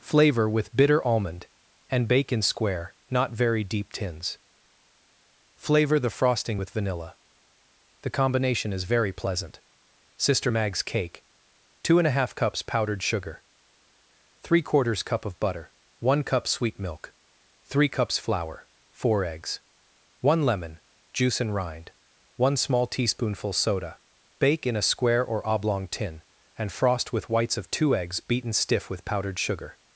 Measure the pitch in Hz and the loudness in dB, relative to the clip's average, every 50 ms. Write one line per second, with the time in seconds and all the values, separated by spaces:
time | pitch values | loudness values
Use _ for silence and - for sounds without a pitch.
0 | - - - 151 156 151 131 117 110 110 107 113 104 - - 120 139 143 147 160 | -2 4 6 6 6 6 6 4 2 4 2 0 0 0 4 4 6 6 6 4
1 | - 123 117 110 101 85 82 87 - _ _ _ _ _ _ _ _ _ 131 123 | 4 2 2 2 2 -2 -6 -8 -14 _ _ _ _ _ _ _ _ _ 0 0
2 | 120 107 123 135 139 - 123 110 104 - - - 113 101 92 85 82 - - _ | 2 4 4 2 4 2 0 0 0 -2 0 0 0 0 0 -2 -6 -10 -14 _
3 | _ _ 127 127 131 - 120 104 123 117 113 110 104 95 110 104 98 _ - - | _ _ 0 0 0 0 0 0 2 2 2 0 0 -2 -2 -4 -4 _ -6 -6
4 | 110 90 80 78 - - - - _ _ _ _ _ _ _ _ _ _ _ _ | -6 -6 -6 -6 -8 -10 -10 -10 _ _ _ _ _ _ _ _ _ _ _ _
5 | _ _ _ _ _ _ _ _ _ _ _ _ - - 151 151 151 139 151 147 | _ _ _ _ _ _ _ _ _ _ _ _ -2 2 4 4 4 4 2 2
6 | 123 117 - - 135 127 123 - - - 107 101 98 - - 110 101 98 90 85 | 2 0 0 2 2 2 2 2 -2 -4 -2 -4 -4 -4 -2 -2 -2 -2 -4 -4
7 | 80 82 - _ _ _ _ _ _ _ _ _ _ _ _ _ _ _ _ _ | -8 -12 -14 _ _ _ _ _ _ _ _ _ _ _ _ _ _ _ _ _
8 | - 120 - - 135 131 127 131 131 127 123 - - 107 98 92 90 90 120 120 | -8 -4 0 0 0 2 2 2 0 0 0 -2 -2 -4 -4 -4 -2 0 2 2
9 | 113 98 92 - - 98 92 90 92 78 - - _ _ _ _ _ _ _ _ | 2 0 -2 -4 -4 -4 -4 -4 -6 -10 -16 -20 _ _ _ _ _ _ _ _
10 | _ _ _ - - - 135 - - 127 113 113 110 104 95 - - - - 113 | _ _ _ -4 0 0 0 2 2 0 2 2 0 0 -2 -4 -6 -2 -2 -2
11 | 90 85 - - _ _ _ _ _ _ _ _ _ _ _ _ - - 165 175 | -2 -2 -8 -18 _ _ _ _ _ _ _ _ _ _ _ _ 2 4 4 4
12 | 170 151 123 139 131 - - - 123 107 - - - - - 113 110 104 104 98 | 4 4 2 2 0 -2 -2 -2 -2 0 -2 -4 -8 -2 0 0 0 0 -2 -4
13 | - - - 104 90 82 78 - _ _ _ _ _ _ _ _ _ _ _ _ | -2 -2 -2 -2 -4 -6 -12 -14 _ _ _ _ _ _ _ _ _ _ _ _
14 | _ _ _ _ _ _ _ _ - - 170 170 156 - - 143 127 117 110 - | _ _ _ _ _ _ _ _ 0 2 2 2 2 4 2 4 4 2 0 -2
15 | - - 123 - - 104 90 _ - 98 87 85 82 - _ _ _ _ _ _ | -2 -4 -4 -4 -4 -6 -4 _ -2 -2 -2 -4 -12 -14 _ _ _ _ _ _
16 | 113 123 139 151 139 - 135 123 - - - - 127 113 - - 98 90 78 - | 0 2 2 2 0 0 -2 -2 0 -2 -2 0 -2 -2 -2 -4 -8 -8 -8 -10
17 | - - _ _ _ _ _ _ _ _ _ _ _ - - 139 147 139 - - | -16 -20 _ _ _ _ _ _ _ _ _ _ _ -2 2 2 2 2 2 0
18 | 123 - - - - - 104 90 85 80 - - - _ _ _ _ _ _ - | -2 0 -2 -6 -2 -2 -2 -2 -2 -6 -10 -14 -18 _ _ _ _ _ _ -2
19 | - 120 107 101 92 85 80 82 - - - - _ _ _ _ _ _ _ _ | 2 2 2 2 2 -2 -4 -8 -8 -10 -10 -10 _ _ _ _ _ _ _ _
20 | _ _ _ _ - 135 160 165 151 131 104 92 85 80 80 - _ _ _ _ | _ _ _ _ 2 2 2 4 2 0 0 -2 -4 -10 -12 -16 _ _ _ _
21 | _ _ - - 127 123 - - 123 110 104 101 92 82 80 80 82 - _ _ | _ _ -2 0 0 0 0 0 -2 -2 -2 -2 -4 -4 -8 -12 -14 -18 _ _
22 | _ _ _ _ _ _ _ - 123 135 143 135 - - 131 123 123 - - - | _ _ _ _ _ _ _ 0 2 2 2 0 0 2 2 2 2 0 -2 -2
23 | 123 113 - - 120 107 101 - - 104 92 - - 117 101 95 87 82 80 - | -2 -2 0 -2 -2 -2 -2 -4 -6 -4 -4 -2 0 0 0 -2 -4 -8 -12 -16
24 | _ _ _ _ _ _ _ _ 131 139 156 156 - 123 113 110 98 - - - | _ _ _ _ _ _ _ _ 2 2 2 2 -2 -2 -2 0 0 -2 0 0
25 | 123 120 120 120 127 123 113 107 - 107 110 107 101 107 101 98 95 92 - - | 2 2 2 2 0 0 -4 -4 0 0 -2 0 0 0 -2 -2 -4 -6 -6 -6
26 | 110 87 80 80 _ _ _ _ _ _ _ - 110 98 - - 131 123 123 120 | -6 -6 -6 -12 _ _ _ _ _ _ _ -6 -6 -6 -2 0 2 2 2 0
27 | - - - 110 - - 113 113 117 113 - 107 95 - - - 156 147 127 95 | -2 -2 -4 -4 -2 0 0 0 0 0 -2 -6 -4 -6 -2 0 2 2 2 0
28 | 87 87 - - - - 120 127 127 117 110 - - - 120 101 - - 98 87 | -2 -6 -8 -10 -2 0 -2 0 0 -2 -2 -2 0 0 0 0 0 -6 -10 -10
29 | _ - 110 101 95 98 95 - - - 101 87 78 76 - _ _ _ _ | _ -4 -4 -2 -2 -4 -4 -4 -2 -4 -4 -6 -6 -14 -16 _ _ _ _